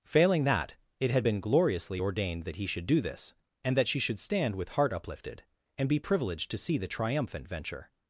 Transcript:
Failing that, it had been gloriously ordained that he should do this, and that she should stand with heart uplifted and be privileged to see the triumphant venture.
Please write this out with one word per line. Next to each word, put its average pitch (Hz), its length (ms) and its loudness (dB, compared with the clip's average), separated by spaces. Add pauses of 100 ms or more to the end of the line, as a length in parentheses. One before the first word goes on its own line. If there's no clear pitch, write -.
Failing 165 400 4
that, 82 320 0 (220)
it 127 120 2
had 127 120 2
been 107 200 2
gloriously 107 600 2
ordained 92 460 -2
that 82 120 -6
he 95 100 -4
should 87 200 -6
do 147 140 4
this, - 320 -6 (320)
and 131 140 2
that 123 100 2
she - 100 -2
should 113 220 -2
stand 151 340 0
with 92 140 -4
heart 143 240 2
uplifted - 520 -8 (340)
and 135 100 0
be 143 100 2
privileged 127 520 0
to 107 80 -2
see - 180 0
the 92 120 -2
triumphant 113 600 -4
venture. 76 420 -8 (200)